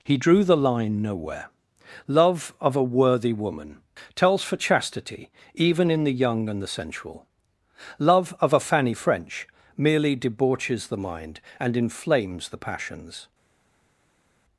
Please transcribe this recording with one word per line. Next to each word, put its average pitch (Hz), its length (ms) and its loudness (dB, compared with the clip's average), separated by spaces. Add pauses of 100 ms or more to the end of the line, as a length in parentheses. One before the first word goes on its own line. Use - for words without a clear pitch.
He 143 140 0
drew 170 260 6
the 175 140 4
line 117 440 0
nowhere. 80 480 -6 (580)
Love 165 520 2
of 135 160 0
a 139 80 2
worthy 123 500 2
woman 78 480 -8 (340)
tells 185 280 2
for - 140 -4
chastity - 720 -2 (240)
even 170 380 2
in 156 140 2
the 139 80 2
young 117 360 0
and 104 120 -6
the 92 60 -6
sensual; - 600 -12 (720)
love 175 400 4
of 156 140 4
a 139 80 4
Fanny 131 320 0
French - 520 -4 (300)
merely 151 400 2
debauches 127 720 -2
the 113 80 -6
mind 82 460 -10 (180)
and 123 160 -2
inflames 117 760 -2
the - 100 -14
passions. - 720 -12 (1300)